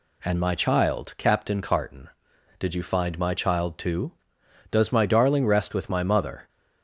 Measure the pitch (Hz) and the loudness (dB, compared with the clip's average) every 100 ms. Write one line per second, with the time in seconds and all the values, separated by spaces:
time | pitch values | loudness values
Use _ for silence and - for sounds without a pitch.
0 | _ _ 90 87 87 87 - 139 95 62 | _ _ -4 0 0 0 0 2 2 0
1 | - - 117 107 - 101 - 82 - 65 | -8 -2 2 2 0 -4 0 -2 -2 -14
2 | 65 _ _ _ _ _ 92 87 85 92 | -20 _ _ _ _ _ -4 -4 -2 -2
3 | 87 82 87 87 95 87 87 82 90 85 | -2 -2 -2 -2 0 0 -2 -4 -4 -2
4 | 147 _ _ _ _ _ - 110 110 120 | -4 _ _ _ _ _ -2 0 2 2
5 | 104 110 131 143 120 104 - 101 - 92 | 4 4 4 2 2 2 2 -4 -2 -2
6 | 90 107 69 - - _ _ _ | 2 2 0 -10 -20 _ _ _